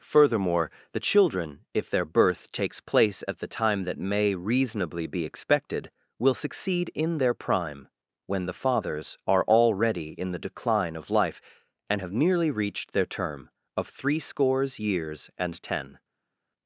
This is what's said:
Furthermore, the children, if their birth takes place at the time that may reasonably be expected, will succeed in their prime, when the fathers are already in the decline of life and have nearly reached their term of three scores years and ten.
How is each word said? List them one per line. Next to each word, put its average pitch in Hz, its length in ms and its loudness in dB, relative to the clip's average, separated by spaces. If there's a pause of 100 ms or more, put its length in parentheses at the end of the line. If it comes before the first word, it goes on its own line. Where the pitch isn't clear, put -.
Furthermore, 98 680 4 (220)
the 113 60 -2
children, 95 640 0 (140)
if 107 160 -2
their 90 140 2
birth 90 460 2
takes - 300 -4
place 110 460 2
at 95 100 -6
the 95 100 -8
time 104 360 0
that 82 160 -4
may 101 340 2
reasonably 92 720 -2
be 82 200 -4
expected, - 680 -2 (260)
will 127 160 2
succeed 175 640 -4
in 160 240 -2
their 123 160 0
prime, 78 520 -4 (380)
when 92 220 -2
the 90 100 -6
fathers 95 680 -2
are 95 180 4
already 104 680 2
in 90 200 -4
the 90 60 -4
decline 95 580 -2
of 80 140 -12
life 101 320 0 (480)
and 101 120 0
have 90 120 -6
nearly 165 400 2
reached 104 400 -4
their 95 140 2
term 73 440 -6 (260)
of - 120 -2
three 147 320 -4
scores 131 580 0
years 85 580 -2
and 87 260 -4
ten. 69 380 -6 (680)